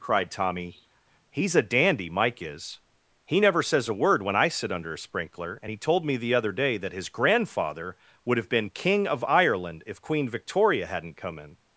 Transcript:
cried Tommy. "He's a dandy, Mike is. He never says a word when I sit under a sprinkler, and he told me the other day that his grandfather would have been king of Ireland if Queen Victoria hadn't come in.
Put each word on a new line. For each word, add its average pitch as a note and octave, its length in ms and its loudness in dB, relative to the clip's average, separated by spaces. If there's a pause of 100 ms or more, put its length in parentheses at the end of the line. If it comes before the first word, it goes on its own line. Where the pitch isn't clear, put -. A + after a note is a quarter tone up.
cried G2 280 0
Tommy. F2+ 520 -4 (480)
"He's F3 260 -2
a D#3+ 60 8
dandy, A#2+ 480 2
Mike G#2 320 0
is. D2+ 400 -12 (420)
He E3+ 160 0
never F#3+ 240 4
says C3 240 2
a A2+ 60 -2
word C#3 280 4
when G2 140 0
I C3 140 4
sit G#2 240 -4
under E2 200 -6
a D2+ 40 -8
sprinkler, F2 680 -8
and G#2+ 80 -8
he G#2+ 80 -8
told E3 260 0
me C#3+ 120 0
the A#2+ 180 0
other A2 180 2
day B2 260 0
that F#2 140 -6
his F2+ 180 -8
grandfather F#2 840 0 (300)
would A#2+ 120 2
have A2 120 -4
been A2 200 0
king G3+ 360 0
of C#3 200 -2
Ireland G2 600 2
if - 160 -12
Queen D3 300 -2
Victoria C3 560 0
hadn't E2 320 -8
come E2 200 -8
in. D2+ 200 -18 (180)